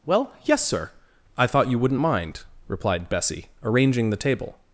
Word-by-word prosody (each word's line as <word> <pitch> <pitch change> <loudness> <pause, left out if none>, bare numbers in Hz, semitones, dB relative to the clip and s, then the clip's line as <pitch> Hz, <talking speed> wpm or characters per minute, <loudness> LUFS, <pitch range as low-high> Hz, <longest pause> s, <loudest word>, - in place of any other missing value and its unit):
'Well, 210 - +1
yes, 300 -2 +3
sir; - - -3 0.5
I 125 - +5
thought 140 0 +3
you 125 - +1
wouldn't 130 +2 +1
mind,' 85 - -1 0.2
replied 85 0 -3
Bessie, - - -2
arranging 125 -1 +3
the 105 - 0
table. 135 +2 -3
130 Hz, 165 wpm, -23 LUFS, 110-155 Hz, 0.5 s, I